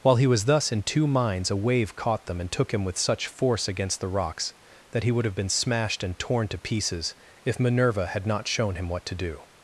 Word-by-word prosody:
While 130 -1 +7
he 130 +3 +5
was 120 -5 +4
thus 145 0 +4
in 110 -3 -1
two 155 +10 +2
minds 115 -10 +1
a - - +1
wave 115 +2 +1
caught 110 -3 -1
them 90 -2 -6
and 90 +1 -6
took 110 +9 -1
him 105 -4 0
with 95 -1 -4
such - - +2
force 120 -8 0
against 95 -1 -2
the 95 - -4
rocks 95 0 -2 0.4
that 115 -3 -1
he 120 - +3
would 120 0 +1
have 110 -4 -1
been 100 0 -3
smashed 115 0 +1
and 90 -3 -5
torn 115 -4 0
to 95 - -6
pieces 90 -5 -2 0.3
if - - -1
Minerva 120 -6 +3
had 105 +1 -4
not 110 +2 -1
shown 110 -7 +1
him 90 0 -6
what 90 +2 -5
to - - -5
do. 85 -4 -6
105 Hz, 245 wpm, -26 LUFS, 95-120 Hz, 0.4 s, While